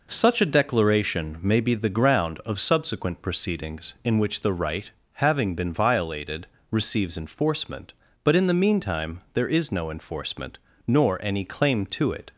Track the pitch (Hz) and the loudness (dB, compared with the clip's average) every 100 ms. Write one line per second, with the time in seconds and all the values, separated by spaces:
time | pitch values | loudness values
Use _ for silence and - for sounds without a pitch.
0 | - - 233 240 170 143 139 120 104 107 | -6 2 2 4 2 2 2 4 4 4
1 | 101 92 78 80 95 113 120 113 107 98 | 2 -4 -4 -2 2 2 2 0 0 2
2 | 135 127 82 80 - 104 - 160 - 110 | 4 4 0 -4 -6 -4 0 0 0 -4
3 | 92 87 - 85 - 80 78 78 - - | -6 -4 -4 -4 -4 -4 -6 -10 -12 -6
4 | 120 110 107 - 107 87 78 85 - _ | 0 2 2 0 -2 0 -2 -2 -8 _
5 | _ - 143 147 101 85 90 82 110 117 | _ 0 0 2 -2 -2 -4 0 2 2
6 | 82 76 73 78 - _ _ 110 - 113 | -2 -6 -6 -8 -10 _ _ -2 0 -2
7 | 92 85 80 - 151 147 - 67 - _ | -2 -4 -10 -2 -2 -2 -6 -12 -14 _
8 | _ _ - 165 185 175 196 208 104 82 | _ _ 2 4 4 4 4 2 0 -2
9 | 80 87 _ - 123 160 160 92 80 78 | -4 -8 _ -4 0 -2 0 -4 -4 -8
10 | - 78 - - 64 - _ _ - 135 | -8 -8 -8 -8 -10 -12 _ _ 2 4
11 | 123 92 104 101 95 - 143 117 98 - | 4 0 -2 -2 -4 -2 0 0 -2 -2
12 | 135 80 - | -2 -2 -10